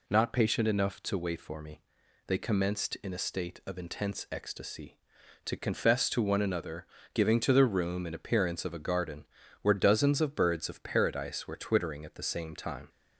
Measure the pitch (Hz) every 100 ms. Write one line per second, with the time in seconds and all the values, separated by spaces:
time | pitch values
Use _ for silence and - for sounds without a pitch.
0 | _ 110 117 - 110 - 110 101 98 -
1 | - 95 85 85 - 78 76 76 _ _
2 | _ _ - 92 - 101 98 104 - -
3 | 98 90 - 95 87 - - 85 87 -
4 | 101 98 - - - - - - 73 _
5 | _ _ - - - - 120 95 113 120
6 | - - 104 101 101 90 85 82 - -
7 | - - 101 113 - 131 131 95 87 90
8 | 87 80 - 113 90 85 90 82 78 90
9 | 82 73 - _ - - 104 101 101 107
10 | 143 143 151 139 87 82 - - - -
11 | 95 71 71 - - 80 - 107 85 73
12 | 78 - - 87 80 78 - 71 69 _
13 | _